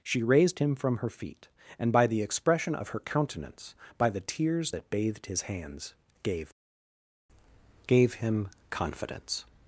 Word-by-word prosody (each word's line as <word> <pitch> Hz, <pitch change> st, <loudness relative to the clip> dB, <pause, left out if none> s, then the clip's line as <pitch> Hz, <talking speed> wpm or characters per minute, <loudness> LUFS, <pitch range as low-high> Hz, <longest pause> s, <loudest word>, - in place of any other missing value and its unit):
She 125 Hz, -3 st, 0 dB
raised 150 Hz, +9 st, +6 dB
him 145 Hz, -1 st, +2 dB
from 130 Hz, -2 st, 0 dB
her 120 Hz, +2 st, -3 dB
feet, 100 Hz, -, -14 dB, 0.3 s
and 115 Hz, 0 st, +1 dB
by 120 Hz, 0 st, +7 dB
the 110 Hz, -2 st, 0 dB
expression 160 Hz, -, +1 dB
of -, -, -7 dB
her -, -, -5 dB
countenance, 140 Hz, -, -4 dB, 0.2 s
by 120 Hz, -1 st, +4 dB
the 100 Hz, -3 st, -6 dB
tears 160 Hz, -, -1 dB
that -, -, -9 dB
bathed 105 Hz, +1 st, -2 dB
his 95 Hz, -2 st, -1 dB
hands, 80 Hz, -8 st, -9 dB, 0.3 s
gave 80 Hz, -2 st, -4 dB, 1.3 s
gave 125 Hz, 0 st, +6 dB
him 110 Hz, -3 st, -2 dB, 0.2 s
confidence. -, -, -5 dB
115 Hz, 150 wpm, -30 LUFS, 100-145 Hz, 1.3 s, by